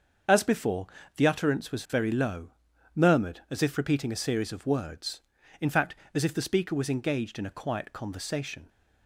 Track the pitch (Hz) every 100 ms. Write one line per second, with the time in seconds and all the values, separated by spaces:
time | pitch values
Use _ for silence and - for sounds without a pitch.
0 | _ _ - 202 - 220 113 92 95 -
1 | - - 151 151 156 139 - 120 - 127
2 | 110 117 127 87 85 _ _ _ _ -
3 | 175 151 92 - _ 131 151 - 143 143
4 | 123 110 - 117 110 101 131 135 85 80
5 | - - _ _ _ - 151 160 143 -
6 | - 151 151 160 - 190 185 151 135 127
7 | 151 139 113 - 98 - 143 110 - -
8 | 107 95 - 147 139 - 85 _ _ _